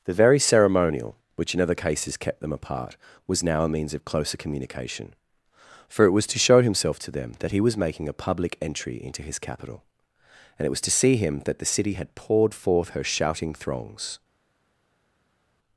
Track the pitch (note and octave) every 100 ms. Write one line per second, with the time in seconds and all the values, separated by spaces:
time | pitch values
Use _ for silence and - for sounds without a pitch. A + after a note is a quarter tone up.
0 | - F2+ A2+ C#3+ - A2+ G2+ F#2+ F2 C#2
1 | A1+ - _ - E2 E2+ E2+ F2 E2+ D2+
2 | - - E2 - D2+ D2 - C2 A#1+ -
3 | - - - F#2 F2 D#2 D#2+ D#2 D2+ D2+
4 | - D#2+ D2 - D#2 C#2+ C2 - B1 -
5 | G1+ _ _ _ _ _ - - _ -
6 | G#2 G2+ - A#2+ - B2 A#2+ F#2+ E2 C#2+
7 | - C#2 A#1+ - E2+ G2 A#2 A2 E2 -
8 | D2+ - - F2+ F2 - D#2+ D2 - A#1+
9 | C2+ C#2 D2+ C#2 - B1+ - - _ _
10 | _ _ _ - - _ D#2 C#2 - -
11 | C3 B2+ E2+ C#2+ - - - - G2+ F#2
12 | - - - A2 A2 - - F2 E2+ D2
13 | C2+ - D#2 D#2 E2 D2 - B1+ G#1+ G#1+
14 | - - _ _ _ _ _ _ _ _
15 | _ _ _ _ _ _ _